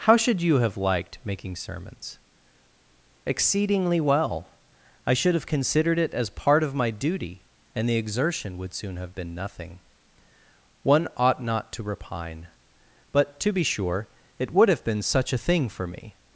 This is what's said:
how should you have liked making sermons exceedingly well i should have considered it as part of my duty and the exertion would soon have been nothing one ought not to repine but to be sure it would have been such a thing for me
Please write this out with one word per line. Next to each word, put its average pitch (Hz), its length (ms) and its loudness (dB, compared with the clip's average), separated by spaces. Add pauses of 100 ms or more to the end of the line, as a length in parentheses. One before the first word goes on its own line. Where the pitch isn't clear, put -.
how 226 120 8
should 220 240 2
you 165 140 4
have 120 220 2
liked 95 460 0
making 95 340 -6
sermons - 600 -12 (1040)
exceedingly 185 760 0
well 139 560 0 (480)
i 127 80 4
should 175 220 2
have 156 100 -2
considered 160 540 0
it 165 120 0
as 120 200 -4
part 151 320 4
of 139 100 -4
my 131 160 0
duty 110 540 -4 (320)
and 113 120 0
the 117 100 2
exertion 110 600 -4
would 92 160 -8
soon 95 240 -8
have 90 160 -8
been 85 220 -8
nothing 87 440 -10 (1040)
one 156 260 4 (100)
ought 127 260 2
not 113 300 -2
to 113 100 -8
repine 85 640 -8 (640)
but - 300 0
to 208 120 0
be 185 80 0
sure 98 480 -2 (300)
it 131 120 -4
would 208 180 6
have 160 140 0
been 107 200 -2
such - 300 0
a 127 100 -2
thing 165 260 2
for - 160 -6
me 87 300 -12 (200)